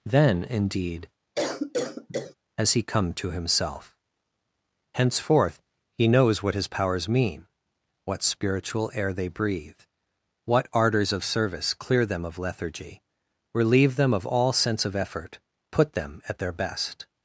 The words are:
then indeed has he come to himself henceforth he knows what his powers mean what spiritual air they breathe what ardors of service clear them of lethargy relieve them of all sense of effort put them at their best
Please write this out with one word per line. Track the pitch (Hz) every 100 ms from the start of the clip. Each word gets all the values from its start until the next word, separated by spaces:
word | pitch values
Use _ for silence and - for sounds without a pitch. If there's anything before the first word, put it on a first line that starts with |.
then | - 131 147 90
indeed | - 117 101 98 87 82 85 _ _ - - - - - 247 - - 117 - _ _ -
has | 110
he | 120
come | - 113 90
to | 82 92
himself | 87 85 - 85 67 - _ _ _ _ _ _ _ _ _ _
henceforth | - 127 - - 156 90 - _ _ _
he | - 113
knows | 123 123 104
what | 101
his | 98 92
powers | - 95 92 87
mean | 123 117 78 87 _ _ _ _ _
what | - 95
spiritual | - - 101 95 - 113 110
air | - 98
they | 95 90
breathe | 87 107 90 76 - _ _ _ _ _ _ -
what | 120 -
ardors | 117 113 107 101
of | 98
service | - 113 110 87 -
clear | - - 127 110
them | 90
of | 85 82
lethargy | 90 - 85 - 85 - _ _ _ _ _
relieve | 117 113 127 139 127
them | 135
of | 104 92
all | 123 127
sense | - 120 110 104
of | 98
effort | 92 - 85 - _ _ _
put | - 151
them | - 73 73 -
at | -
their | 92
best | 87 92 - - - - _